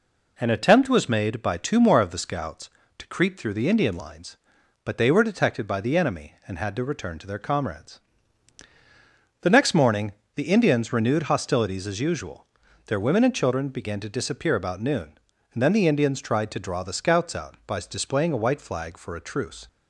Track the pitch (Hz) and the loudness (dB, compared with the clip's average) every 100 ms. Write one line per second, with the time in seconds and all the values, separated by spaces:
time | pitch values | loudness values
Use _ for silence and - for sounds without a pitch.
0 | _ _ _ _ 120 110 - 226 262 240 | _ _ _ _ -2 2 6 6 6 2
1 | - 110 107 113 107 87 - 226 233 139 | 2 0 0 -2 -4 -4 0 4 6 6
2 | 92 - - 90 80 - - _ _ - | 4 -4 -8 -8 -10 -12 -20 _ _ -20
3 | - - 185 185 113 101 135 226 139 87 | -14 -2 -2 0 -6 -2 0 0 0 -4
4 | 76 78 85 - _ _ _ _ - - | -12 -18 -20 -20 _ _ _ _ -10 0
5 | 117 180 226 185 135 - 104 98 110 165 | 4 4 2 0 -2 -2 -4 -4 0 0
6 | 160 85 76 _ - 101 107 107 127 143 | 0 -4 -12 _ -12 -6 -6 -4 -6 -6
7 | 95 82 95 101 - 143 123 76 - - | -8 -10 -10 -10 -4 -4 -4 -8 -18 -20
8 | _ _ _ _ _ - - _ _ _ | _ _ _ _ _ -20 -20 _ _ _
9 | _ _ _ _ 175 240 277 170 127 104 | _ _ _ _ 4 4 4 4 4 2
10 | 107 - _ - 143 208 233 120 110 120 | -4 -10 _ -8 2 4 4 2 0 0
11 | 113 151 139 147 - 131 104 95 101 98 | 2 0 0 -2 2 0 0 -2 -6 -4
12 | 147 156 87 67 _ _ _ _ - 104 | -4 -4 -8 -14 _ _ _ _ -6 -2
13 | 113 190 254 - 131 131 139 127 104 104 | 2 4 2 2 0 0 -4 -6 -8 -8
14 | 107 123 - 139 170 113 90 90 120 135 | -6 -6 -6 -4 -2 -2 -2 -4 -2 -4
15 | 78 _ _ _ _ 113 135 220 170 147 | -6 _ _ _ _ 0 2 4 4 4
16 | 143 135 - 110 107 - 95 90 92 - | 0 0 -2 -2 -2 -6 -6 -6 -6 -4
17 | - 170 170 85 71 - - 98 - 95 | 2 2 0 -10 -12 -18 -8 -8 -8 -10
18 | - 135 170 127 113 147 - 85 82 82 | -2 -2 0 0 -2 -2 -6 -8 -8 -12
19 | - 82 - 147 101 - - _ | -12 -10 -8 -8 -8 -12 -20 _